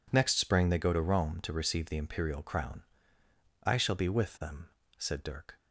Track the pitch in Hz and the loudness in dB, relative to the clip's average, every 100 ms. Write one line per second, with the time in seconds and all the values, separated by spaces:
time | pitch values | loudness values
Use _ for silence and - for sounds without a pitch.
0 | - 131 131 - - 92 87 87 90 85 | 4 2 4 0 2 4 4 4 2 2
1 | 80 98 78 85 - 80 78 87 78 78 | 2 2 0 -4 -6 -4 -2 -4 -4 -4
2 | 76 - 80 71 - 85 - - - _ | -4 -4 -4 -4 -4 -4 -4 -10 -16 _
3 | _ _ _ _ _ _ - 123 - 92 | _ _ _ _ _ _ -2 0 0 0
4 | 90 107 107 - 78 73 85 _ _ _ | 0 2 -2 -6 -10 -10 -16 _ _ _
5 | - 71 76 71 - - _ | -6 -6 -6 -10 -14 -20 _